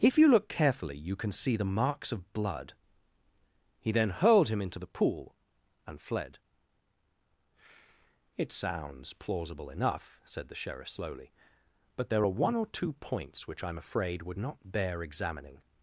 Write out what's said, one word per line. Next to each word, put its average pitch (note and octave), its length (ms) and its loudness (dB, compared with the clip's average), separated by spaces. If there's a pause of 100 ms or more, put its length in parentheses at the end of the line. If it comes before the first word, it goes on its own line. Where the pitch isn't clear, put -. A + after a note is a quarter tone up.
If B3+ 160 6
you D#4 100 10
look B3 220 6
carefully E2+ 480 2
you E2 180 -4
can G#2 160 -2
see B2 240 2
the G#2 80 0
marks A2 480 0
of F#2+ 220 -8
blood. F2+ 400 -4 (1040)
He A2 120 -2
then A2+ 180 2
hurled F#3 400 6
him A2 100 0
into F#2 200 -4
the F2 80 -8
pool E2 480 -2 (500)
and D#2 160 -12
fled." E2+ 380 -6 (2000)
"It D3 160 -2
sounds D2 640 -4
plausible D#2+ 560 -6
enough," E2 560 -2
said C#2 220 -8
the D2 80 -14
sheriff - 340 -8
slowly, C#2+ 420 -6 (640)
"but A#2+ 140 -4
there G#2+ 160 4
are G2+ 60 4
one A#2 260 0
or A3 120 0
two E3 260 -4
points - 560 -6
which D#2+ 160 -8
I'm E2+ 120 -4
afraid F2 460 -2
would F#2 180 -6
not G2+ 360 -8
bear F#2 320 0
examining. D2 580 -6 (200)